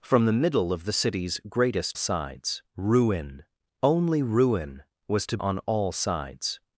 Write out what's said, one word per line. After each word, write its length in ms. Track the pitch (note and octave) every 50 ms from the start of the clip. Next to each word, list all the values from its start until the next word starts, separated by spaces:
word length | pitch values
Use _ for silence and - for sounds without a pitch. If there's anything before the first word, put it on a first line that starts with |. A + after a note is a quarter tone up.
From 240 | - - C3+ A#2+ A2+
the 80 | A2+ A2
middle 400 | A#2 D3 F3 D3 A#2 F2+ F2 F2+
of 100 | E2+ E2
the 100 | G#2 G#2
city's 460 | - - A#2+ G#2 F#2+ F2+ F2+ - - _
greatest 500 | G#2 - A#2+ B2 B2+ G#2 F#2 D#2+ - -
sides 680 | - - - G2 E2+ D2 C2+ C2 C2 - - - - _ _ _
ruin, 680 | G2 F#2+ G#2 A#2 B2 A#2+ A2+ G2 E2+ D2 C#2 C#2 C#2+ - _ _ _ _ _ _ _
only 400 | - C#3 D#3 E3+ F3 E3+ D#3+ D3+
ruin, 640 | C#3 A#2 G#2+ A#2 C3 B2+ A2+ F2+ D2+ C#2+ C#2 C#2 - _ _ _ _
was 180 | - G#2 G#2 -
to 120 | - A#2+ G2+
on 200 | F#2 G2 F#2+ F#2+ -
all 260 | - A2 G#2+ G2+ F#2
sides. 680 | E2 - - G#2 F2+ D#2 C#2+ C2 C2 C2 - - - - _ _ _